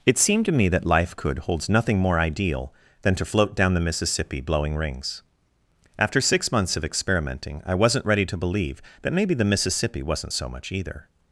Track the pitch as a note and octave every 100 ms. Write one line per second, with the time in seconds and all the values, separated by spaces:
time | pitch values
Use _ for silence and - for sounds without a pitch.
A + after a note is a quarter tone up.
0 | - A#2+ - G#3+ G#3+ D3+ F#2+ F2+ E2+ E2
1 | F2 - D2+ C#2 - E2 - A2 A#2+ G2
2 | F#2 E2+ E2 D#2 F#2+ C2 C2 _ _ _
3 | G2+ F#2 - G#2+ G#2 - F#2 F2+ E2+ E2
4 | E2+ - E2+ C#2 B1+ D2+ D2+ D2+ D#2 B1+
5 | - - _ _ _ _ _ _ _ -
6 | G#2+ C#3 - F#3 - A#2+ F2+ - D#2 -
7 | - F2+ D2 C2+ D2 C#2+ - F#2 A#2 C3
8 | G#2 G#2 F#2+ F2+ F2 G2 D2+ - - -
9 | - F3 G3+ C#3+ G2+ G2+ F#2 - - C#2
10 | C#2 D2+ C#2 - B1 B1+ - F#2+ E2 D#2
11 | - _ _